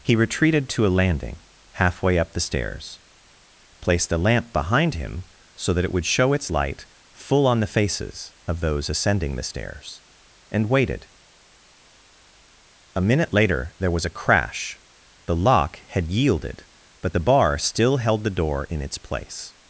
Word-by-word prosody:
He 120 - +3
retreated 150 +5 +3
to 110 -3 +2
a 90 - +2
landing 95 -6 0 0.4
halfway 90 0 +1
up 85 - -1
the - - -5
stairs, - - -5 0.8
placed 90 -1 +1
a 85 - +1
lamp 115 +6 +2
behind 120 - +1
him 85 +4 -9 0.3
so - - -1
that 90 +1 0
it - - -5
would 90 -3 -1
show 130 - +4
its 145 0 -2
light 70 -1 -3 0.2
full 140 +1 +1
on 120 -3 +4
the 105 - 0
faces 105 -5 -3
of 85 -1 -4
those 75 -3 -2
ascending 80 -2 0
the 65 - -7
stairs, - - -10 0.5
and 105 0 0
waited. 135 -2 +1 1.9
A 95 - -1
minute 125 - +2
later 105 -4 +2
there 95 -2 0
was 85 0 -1
a 85 - -8
crash; - - +1 0.5
the 85 - -1
lock 85 - +3
had 90 -3 -3
yielded, 130 +6 0 0.4
but - - -4
the - - 0
bar - - +4
still 125 +5 +2
held 110 -4 0
the 105 -5 -3
door 75 -4 -2
in 80 -4 -6
its 70 - -6
place. - - -9
95 Hz, 160 wpm, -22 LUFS, 85-115 Hz, 1.9 s, show